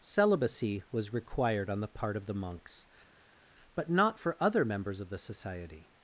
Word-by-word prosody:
Celibacy 120 - +3
was 110 -1 -3
required 115 -4 0
on 100 0 -1
the 105 - -3
part 105 0 -4
of 100 - -7
the 105 - -4
monks, 90 -5 -7 0.9
but 170 -1 -3
not 210 +5 +5
for 170 -5 -1
other 210 +6 +5
members 100 -2 -3
of 100 - -8
the 100 - -7
society. 90 -6 -9
105 Hz, 170 wpm, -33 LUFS, 100-150 Hz, 0.9 s, not